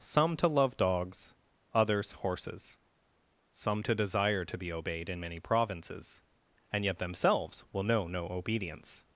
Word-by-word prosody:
Some 160 Hz, +2 st, +4 dB
to 175 Hz, -, +5 dB
love 140 Hz, -5 st, +3 dB
dogs, 90 Hz, 0 st, 0 dB, 0.4 s
others 105 Hz, -2 st, +3 dB
horses, 90 Hz, -2 st, -5 dB, 0.7 s
some 105 Hz, 0 st, -2 dB
to 115 Hz, -, +3 dB
desire 100 Hz, -2 st, +2 dB
to -, -, -6 dB
be 90 Hz, -2 st, -6 dB
obeyed 85 Hz, +2 st, -4 dB
in 90 Hz, -2 st, -4 dB
many 85 Hz, -1 st, -7 dB
provinces, 105 Hz, -3 st, -1 dB, 0.5 s
and 105 Hz, -1 st, 0 dB
yet 95 Hz, -3 st, +1 dB
themselves 90 Hz, -2 st, +1 dB
will 95 Hz, -, -2 dB
know 110 Hz, -3 st, +2 dB
no 85 Hz, -1 st, -4 dB
obedience. 90 Hz, -1 st, -4 dB
95 Hz, 145 wpm, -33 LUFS, 90-110 Hz, 0.7 s, to